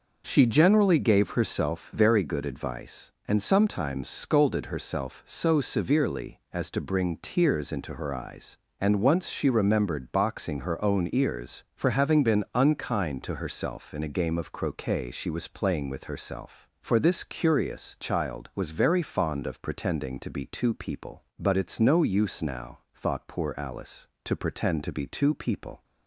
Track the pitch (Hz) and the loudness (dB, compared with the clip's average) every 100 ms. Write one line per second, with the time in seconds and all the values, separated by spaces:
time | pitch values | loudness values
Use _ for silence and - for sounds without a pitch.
0 | _ _ - - 120 120 175 214 202 165 | _ _ 0 4 6 8 6 6 6 4
1 | 107 101 101 - - - 76 82 - - | 6 4 4 0 0 0 -2 -2 -8 4
2 | 107 113 78 76 71 64 67 58 55 - | 4 6 2 -2 -2 -4 -6 -6 -12 -16
3 | - _ - 104 - 101 107 - 71 67 | -20 _ -2 0 4 4 4 0 -4 -4
4 | - - - 147 143 78 - 78 - 78 | -6 -10 0 2 4 0 -4 -8 -4 -4
5 | 65 - - - 165 160 - - 90 151 | -6 -10 -14 -2 2 2 2 -2 0 0
6 | 117 67 57 53 _ 87 82 104 71 95 | 2 -2 -8 -12 _ -6 -4 -4 0 0
7 | 90 85 - - 165 80 76 73 - 67 | 0 -2 -4 2 2 2 -2 -6 -6 -6
8 | 71 65 53 50 - - _ _ 101 104 | -4 -4 -8 -14 -18 -20 _ _ 0 4
9 | 113 175 - - 139 117 101 107 98 76 | 4 2 -2 0 2 4 4 4 2 -2
10 | 64 95 107 - - 71 71 82 104 101 | -2 0 0 -2 -6 -4 -4 -2 0 2
11 | 87 127 120 60 62 - _ _ 131 113 | 0 0 0 -4 -10 -14 _ _ 0 0
12 | 139 156 113 104 98 120 139 151 - 113 | 2 4 4 2 2 2 4 2 -2 0
13 | 85 67 - 76 78 - 73 55 - 76 | 0 -2 -4 -4 -4 -4 -4 -6 -10 -6
14 | 76 71 82 85 82 - 78 - - 87 | -2 0 0 0 -4 -4 -4 -4 -4 -2
15 | 62 - 90 80 - - 101 82 69 67 | -4 -6 -4 -4 -8 -2 0 0 -2 -6
16 | - 71 - 58 53 - _ _ - 113 | -8 -8 -8 -10 -12 -20 _ _ 0 2
17 | 143 180 - - 160 147 71 60 - - | 4 0 -8 -2 2 2 0 -6 -12 -12
18 | - 92 71 60 57 - 80 80 127 180 | -2 -2 -2 -6 -8 -6 -4 0 2 2
19 | 160 - 82 71 67 67 - 76 95 80 | -2 -2 0 -2 -4 -6 -6 -4 -2 -2
20 | 67 65 - 69 69 - 120 - - 69 | -4 -6 -6 -8 -8 -2 -2 0 -6 -6
21 | 57 - _ - 87 95 92 - 113 170 | -8 -16 _ -2 0 2 -2 2 4 4
22 | 139 98 104 - 76 62 60 60 _ _ | 2 2 0 -2 -4 -4 -10 -16 _ _
23 | 90 69 - - 78 67 71 57 53 - | -2 -2 -6 -4 -4 -4 -6 -8 -12 -18
24 | - _ - 98 82 - 104 80 80 78 | -20 _ -6 -2 -2 0 0 0 -2 -4
25 | 71 - 143 - - 101 - - _ _ | -6 0 0 0 -4 -4 -6 -14 _ _